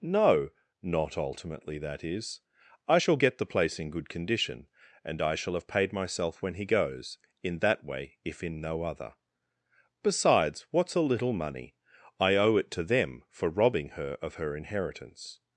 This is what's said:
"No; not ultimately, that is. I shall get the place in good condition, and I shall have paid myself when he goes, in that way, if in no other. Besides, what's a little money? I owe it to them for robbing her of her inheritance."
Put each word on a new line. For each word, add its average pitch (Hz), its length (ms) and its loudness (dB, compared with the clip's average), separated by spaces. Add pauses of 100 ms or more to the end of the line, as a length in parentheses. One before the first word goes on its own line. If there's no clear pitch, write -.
"No; 175 480 4 (320)
not 80 360 0
ultimately, 76 600 -6
that 73 260 -8
is. 92 380 -6 (460)
I 165 120 6
shall 170 200 4
get 131 220 2
the 101 80 -2
place 87 340 0
in 80 100 -6
good 76 200 -6
condition, 85 580 -4 (360)
and 80 180 -6
I 78 140 2
shall 87 200 -4
have 85 120 -6
paid 98 240 0
myself 92 500 -4
when 95 120 -4
he 101 120 -8
goes, 73 520 0 (240)
in 87 180 -4
that 101 240 2
way, 69 400 -8
if - 200 -8
in 80 180 -6
no 80 220 -4
other. 73 320 -8 (880)
Besides, 110 680 4
what's 175 240 0
a 175 60 4
little 123 320 2
money? 71 400 -6 (460)
I 95 160 4
owe 104 220 6
it - 140 0
to 87 120 -4
them 82 460 0
for - 200 -2
robbing 90 400 2
her 71 320 -8
of 80 140 -8
her 76 200 -4
inheritance." 76 840 -8 (160)